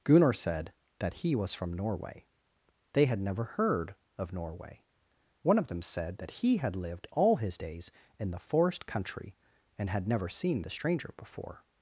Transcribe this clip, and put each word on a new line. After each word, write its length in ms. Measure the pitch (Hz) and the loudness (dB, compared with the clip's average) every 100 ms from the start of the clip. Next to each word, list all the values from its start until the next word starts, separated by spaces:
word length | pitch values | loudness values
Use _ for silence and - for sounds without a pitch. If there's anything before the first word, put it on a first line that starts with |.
Gunnar 300 | - 160 151 | 10 8 8
said 400 | 113 - 82 78 _ _ _ | 4 0 -2 -6 _ _ _
that 160 | 90 | -4
he 200 | - 170 | -2 0
was 180 | 131 95 | 0 -2
from 200 | - 87 | -4 -4
Norway. 520 | 87 104 95 - - _ _ _ _ _ _ _ | -2 -2 -4 -8 -14 _ _ _ _ _ _ _
They 120 | 139 | 4
had 140 | 143 107 | 4 4
never 240 | 98 98 | 0 -2
heard 520 | 117 - 220 107 82 - _ - | -4 0 0 0 -2 -10 _ -8
of 160 | 90 | -6
Norway. 500 | 92 82 80 - - _ _ _ _ _ _ | -6 -8 -10 -14 -18 _ _ _ _ _ _
One 140 | 151 220 | 2 2
of 100 | 156 | 2
them 140 | 87 | -4
said 360 | - - 82 92 | -2 -2 -4 -6
that 140 | - | -10
he 260 | - 240 226 | -2 2 2
had 180 | 117 | 0
lived 320 | 92 87 87 - | -2 -6 -8 -6
all 260 | 143 208 202 | 2 4 4
his 200 | 104 | 0
days 360 | - 82 85 - - _ _ | -4 -8 -8 -12 -14 _ _
in 120 | 101 | -4
the 80 | 87 | -4
forest 480 | - 151 175 - - | 0 2 2 0 -6
country 500 | 107 - - - - _ _ _ - | -6 -6 -8 -14 -18 _ _ _ -4
and 120 | 98 | -2
had 180 | 98 95 | -2 0
never 200 | 117 90 | -2 -2
seen 340 | - 180 131 | -2 -2 -2
the 80 | 80 | -4
stranger 440 | - 160 175 - - | -4 -2 -2 -4 -14
before. 480 | - - - - _ _ | -16 -12 -12 -14 _ _